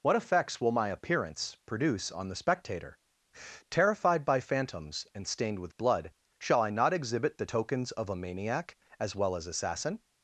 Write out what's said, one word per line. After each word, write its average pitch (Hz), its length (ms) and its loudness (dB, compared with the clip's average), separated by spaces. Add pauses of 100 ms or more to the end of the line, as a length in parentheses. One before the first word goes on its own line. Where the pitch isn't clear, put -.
What 170 120 4
effects - 440 0
will 117 120 4
my 113 180 2
appearance 98 680 -4 (100)
produce 117 440 0
on 95 160 -6
the 92 80 -6
spectator? 101 640 -4 (720)
Terrified 175 560 4
by 135 140 4
phantoms 117 760 -4
and 98 140 -8
stained 107 320 -2
with 87 180 -10
blood, 101 340 2 (280)
shall 127 240 4
I 107 80 0
not 117 200 4
exhibit 123 460 0
the 104 80 -2
tokens 123 480 0
of 107 180 -4
a 101 60 -2
maniac 95 600 -4 (200)
as 107 160 -2
well 98 220 2
as 82 100 -6
assassin? 92 540 -4 (240)